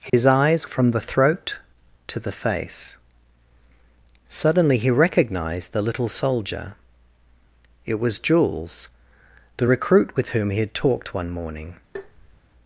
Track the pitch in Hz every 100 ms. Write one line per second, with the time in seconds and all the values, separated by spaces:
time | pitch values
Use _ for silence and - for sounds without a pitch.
0 | - 120 131 131 147 165 - - 123 113
1 | - - 135 170 - - _ _ _ _
2 | - 113 107 - 117 87 82 - - -
3 | _ _ _ _ _ _ _ _ _ _
4 | _ _ _ - 156 170 156 123 120 123
5 | 175 - 120 92 80 90 - 107 107 113
6 | 117 - 135 123 101 82 87 - _ _
7 | _ _ _ _ _ _ _ _ - 107
8 | 117 - - 165 117 82 85 - - _
9 | _ _ _ - _ - 120 127 - 196
10 | 196 - 120 110 104 101 107 - 143 120
11 | - 95 87 87 82 78 78 90 _ -
12 | - - - _ _ _